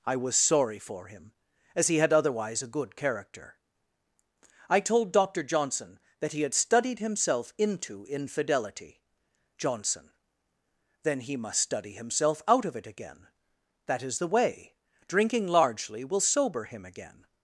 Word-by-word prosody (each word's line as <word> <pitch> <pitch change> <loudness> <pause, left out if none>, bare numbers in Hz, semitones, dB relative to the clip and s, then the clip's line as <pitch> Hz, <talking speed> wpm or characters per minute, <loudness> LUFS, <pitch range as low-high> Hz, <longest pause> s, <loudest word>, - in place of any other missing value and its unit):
I 130 - -1
was 125 -1 -2
sorry 135 -10 +5
for 90 -1 -12
him, 110 +1 -21 0.4
as 170 -1 +4
he 165 -2 +3
had 160 +1 +4
otherwise 115 -7 +1
a 125 - -14
good 150 -1 -5
character. - - -6 1.1
I 185 +2 +6
told 220 0 +1
Doctor 195 -1 +2
Johnson 140 - -2 0.2
that 155 0 -4
he 150 - -3
had 145 - -2
studied 240 0 +3
himself 210 - -1
into 180 - -3
infidelity. 140 +1 -4 0.6
JOHNSON. - - -3 0.9
'Then 150 -4 -1
he 140 +4 -7
must 110 -5 -2
study 105 -1 -2
himself 150 +8 0
out 235 +2 +6
of 175 - -6
it - - -12
again. 105 - -16 0.6
That 125 - -2
is 130 -4 -4
the 175 - -2
way. 230 +7 0 0.3
Drinking 220 -1 +1
largely 130 -8 +2
will 195 +8 -1
sober 265 - +2
him 110 -4 -14
again.' 90 - -18
150 Hz, 150 wpm, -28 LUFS, 115-195 Hz, 1.1 s, I